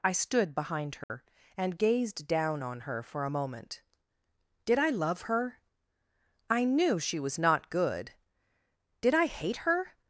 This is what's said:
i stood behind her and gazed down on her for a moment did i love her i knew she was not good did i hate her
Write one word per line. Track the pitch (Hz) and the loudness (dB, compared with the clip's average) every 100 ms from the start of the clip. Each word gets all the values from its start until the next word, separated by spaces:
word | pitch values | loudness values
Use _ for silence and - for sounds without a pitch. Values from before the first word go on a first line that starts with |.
i | 190 | 0
stood | 185 - 247 180 | 0 2 2 2
behind | 147 147 156 147 | 0 -2 -4 -4
her | - - 127 _ _ _ | -8 -10 -10 _ _ _
and | - 185 170 | -4 -4 2
gazed | 214 240 233 - 147 | 2 4 0 -6 -2
down | 160 160 151 | 0 2 0
on | 127 123 | -4 -8
her | 127 117 | -6 -6
for | 117 147 | -4 -4
a | 139 | -2
moment | 143 135 117 - - _ _ _ _ _ _ _ _ | -2 -4 -6 -12 -16 _ _ _ _ _ _ _ _
did | - 247 | 0 2
i | 311 | 2
love | 226 156 180 | 2 0 -2
her | - 226 247 - _ _ _ _ _ _ _ _ _ | -2 -2 -2 -8 _ _ _ _ _ _ _ _ _
i | 233 | 0
knew | 247 277 349 185 | 2 2 2 0
she | - 165 | -2 -4
was | 135 151 | -4 0
not | 165 151 - | 2 2 0
good | 175 160 87 98 _ _ _ _ _ _ _ _ _ | -2 0 -2 -8 _ _ _ _ _ _ _ _ _
did | 240 | 2
i | 311 | 4
hate | 339 - 156 - - | 2 0 -4 -2 0
her | 349 370 _ | 0 -2 _